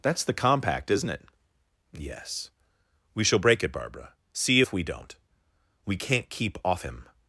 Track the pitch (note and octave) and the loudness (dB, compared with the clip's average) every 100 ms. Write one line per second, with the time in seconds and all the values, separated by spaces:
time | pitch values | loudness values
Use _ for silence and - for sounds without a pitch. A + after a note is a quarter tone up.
0 | C3+ F3 - - B2 C#3 A2 C2+ - F#2+ | 0 0 -2 2 4 4 2 -2 0 0
1 | G#2 D2+ - _ _ _ _ _ _ - | 0 -6 -12 _ _ _ _ _ _ -12
2 | C#2+ - - - - _ _ _ _ _ | -12 -12 -10 -10 -12 _ _ _ _ _
3 | _ - G#2+ G#2+ A#2 A#2 - - A#1 - | _ -2 2 4 6 4 2 -6 -10 -12
4 | - _ _ - - B2+ B2+ F#2+ E2 A#1 | -18 _ _ -4 2 4 4 2 -4 -8
5 | B1+ - _ _ _ _ _ _ - F#2+ | -12 -20 _ _ _ _ _ _ -6 -4
6 | - B2+ - - A2 - F#2 F2+ C2+ A#1 | 0 -2 -2 -4 -4 -2 -2 -2 -4 -12
7 | - _ | -18 _